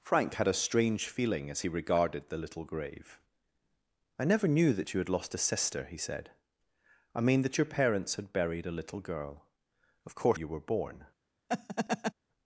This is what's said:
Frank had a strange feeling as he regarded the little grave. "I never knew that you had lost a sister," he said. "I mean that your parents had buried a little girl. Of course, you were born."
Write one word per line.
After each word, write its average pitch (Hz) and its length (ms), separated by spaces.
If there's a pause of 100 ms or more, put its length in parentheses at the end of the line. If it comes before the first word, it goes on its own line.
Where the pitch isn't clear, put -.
Frank - 320
had 104 140
a 95 60
strange 113 540
feeling 90 420
as 71 120
he 95 100
regarded 85 600
the 80 80
little 80 280
grave. 76 540 (960)
"I 127 80
never 208 220
knew 156 260
that 92 200
you 98 60
had 87 100
lost - 260
a - 20
sister," - 480
he 82 120
said. - 340 (840)
"I 120 80
mean 131 220
that 131 140
your 151 80
parents 113 500
had 101 180
buried 85 320
a 87 60
little 85 300
girl. 73 480 (560)
Of - 100
course, 110 240
you 80 120
were 76 140
born." 80 460 (1400)